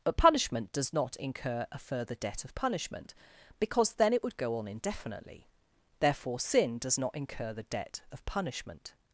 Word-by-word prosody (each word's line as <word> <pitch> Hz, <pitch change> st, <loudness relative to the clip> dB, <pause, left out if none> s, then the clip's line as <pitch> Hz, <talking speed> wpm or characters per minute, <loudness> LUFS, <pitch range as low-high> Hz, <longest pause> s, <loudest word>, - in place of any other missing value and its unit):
But -, -, +1 dB
punishment 245 Hz, -, +6 dB
does 140 Hz, +1 st, +1 dB
not 150 Hz, -, 0 dB
incur 130 Hz, -3 st, -4 dB
a 140 Hz, -, -10 dB
further 120 Hz, -3 st, -5 dB
debt 105 Hz, -2 st, -4 dB
of 130 Hz, -, -16 dB
punishment, 260 Hz, -1 st, -3 dB, 0.5 s
because 225 Hz, +1 st, +3 dB
then 220 Hz, 0 st, +5 dB
it 245 Hz, -, +3 dB
would 240 Hz, -, -4 dB
go 115 Hz, -2 st, -1 dB
on 110 Hz, -2 st, -6 dB
indefinitely. 110 Hz, -, -7 dB, 0.5 s
Therefore 135 Hz, -4 st, +2 dB
sin 120 Hz, -1 st, +4 dB
does 130 Hz, +1 st, +3 dB
not 130 Hz, +2 st, -2 dB
incur 135 Hz, -5 st, -6 dB
the 110 Hz, 0 st, -9 dB
debt 110 Hz, -, -6 dB
of -, -, -14 dB
punishment. -, -, -6 dB
130 Hz, 170 wpm, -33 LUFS, -, 0.5 s, punishment